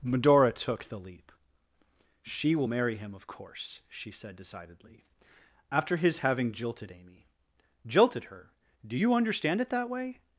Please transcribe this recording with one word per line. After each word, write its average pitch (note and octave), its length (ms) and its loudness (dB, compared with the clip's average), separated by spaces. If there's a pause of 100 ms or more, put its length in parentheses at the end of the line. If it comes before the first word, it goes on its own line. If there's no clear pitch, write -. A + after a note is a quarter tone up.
Medora B2+ 480 6
took - 340 -6
the G#2+ 140 -14
leap. F2+ 320 -18 (920)
"She - 320 -2
will C#3 120 0
marry A#2+ 300 -2
him, G2+ 180 -12
of F#2+ 140 -18
course," - 600 -14
she - 220 -14
said G2+ 240 -14
decidedly. F2+ 680 -16 (680)
"After D3 260 0
his D#3+ 220 2
having B2+ 340 0
jilted G#2+ 380 -8
Amy" F2+ 360 -20 (600)
"'Jilted' D#3+ 380 4
her? - 260 -20 (360)
Do A2+ 100 -6
you A3+ 200 4
understand G#3+ 460 0
it B3 80 -2
that B3 200 -4
way?" B3+ 320 -8 (180)